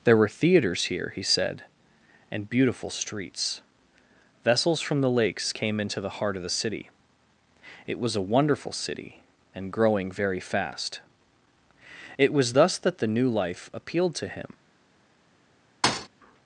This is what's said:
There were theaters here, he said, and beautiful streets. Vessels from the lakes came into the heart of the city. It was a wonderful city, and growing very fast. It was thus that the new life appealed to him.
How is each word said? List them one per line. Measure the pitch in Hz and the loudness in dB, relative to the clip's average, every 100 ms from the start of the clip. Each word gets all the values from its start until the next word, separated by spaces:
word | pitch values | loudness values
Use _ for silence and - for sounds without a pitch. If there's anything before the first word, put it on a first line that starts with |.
There | - 113 | 6 6
were | 104 | 6
theaters | - 160 180 104 87 | 4 4 6 4 -2
here, | - 87 82 | -4 -4 -4
he | - | -6
said, | 98 - 92 101 - _ _ _ _ _ _ | -2 0 0 -6 -14 _ _ _ _ _ _
and | 110 104 | -8 -2
beautiful | 120 131 101 90 | 2 2 2 -8
streets. | - - 107 87 - - - _ _ _ _ _ _ _ _ 117 | -8 -8 -8 -8 -6 -6 -6 _ _ _ _ _ _ _ _ 2
Vessels | 120 170 160 | 2 2 0
from | - 147 | 0 2
the | 135 | 2
lakes | 123 107 - - | 4 2 0 -6
came | - 110 107 | -4 -2 -2
into | 104 - | -4 -4
the | 95 - | -6 -4
heart | 104 95 | -4 -4
of | |
the | 87 | -6
city. | - 113 87 - _ _ _ _ _ _ _ - - - | -4 -4 -6 -12 _ _ _ _ _ _ _ -20 -18 -10
It | 90 | -4
was | 117 | -2
a | 107 | -2
wonderful | 92 120 147 135 - | 2 2 4 0 -4
city, | - - - - - _ _ _ | -8 -8 -8 -12 -20 _ _ _
and | 95 95 | -10 -8
growing | 101 110 104 92 | 2 2 2 -2
very | 92 101 92 | -2 -2 -2
fast. | - 104 85 - - - _ _ _ _ _ _ _ _ - - - - | -4 -4 -4 -6 -10 -10 _ _ _ _ _ _ _ _ -20 -20 -14 2
It | 135 | 4
was | 143 120 | 4 4
thus | 127 180 - | 6 4 4
that | 190 - | -2 0
the | 113 | 0
new | 110 131 | 2 2
life | 110 90 90 - | 2 -2 -6 -12
appealed | - - 160 180 | -14 -6 -2 -2
to | - 95 | -2 -8
him. | - - - _ _ _ _ _ _ _ _ _ _ _ _ - - - _ - _ | -8 -12 -16 _ _ _ _ _ _ _ _ _ _ _ _ 0 0 -10 _ -20 _